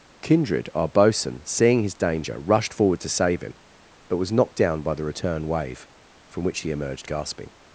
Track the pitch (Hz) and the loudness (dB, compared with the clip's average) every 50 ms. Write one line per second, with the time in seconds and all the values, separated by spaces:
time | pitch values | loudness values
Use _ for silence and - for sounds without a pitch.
0 | _ - - _ - - 156 170 151 104 85 62 58 - - 78 82 76 - 101 | _ -20 -20 _ 2 4 4 4 4 0 -2 -2 -4 -4 -2 -2 -2 2 4 6
1 | 101 113 107 - - 67 62 65 78 - - - 113 117 123 120 104 101 - - | 6 6 4 2 -4 -6 -8 -8 -10 -8 0 4 4 4 4 4 0 -2 -2 -2
2 | 98 87 82 80 76 67 57 60 71 87 104 107 - - - - 107 95 87 82 | -2 0 0 -2 -4 -6 -8 -8 2 2 2 2 2 -4 0 2 4 4 4 0
3 | - 80 - - 92 87 90 82 - 52 - - - _ - - - - - - | -2 -6 -2 0 2 0 0 -2 -6 -12 -14 -16 -20 _ -20 -20 -20 -20 -20 -20
4 | - - 92 87 92 90 110 120 123 - - - 107 87 78 78 73 80 78 71 | -6 -4 -2 -2 -2 0 2 2 2 2 2 0 0 0 0 -2 -2 -4 -4 -4
5 | 76 76 73 - - 90 82 78 78 78 82 82 76 64 64 - - _ - - | -4 -6 -6 -4 -4 -2 -2 -2 -2 -2 -2 -2 -4 -6 -10 -14 -18 _ -20 -20
6 | _ _ _ - _ - - 85 87 90 - - - 80 76 76 71 67 65 - | _ _ _ -20 _ -12 -10 -4 -4 -4 -4 -4 -6 -6 -4 -4 -4 -6 -8 -10
7 | - - 76 76 73 - - - - - - _ - - | -8 -8 -6 -6 -6 -8 -10 -12 -14 -18 -20 _ -20 -20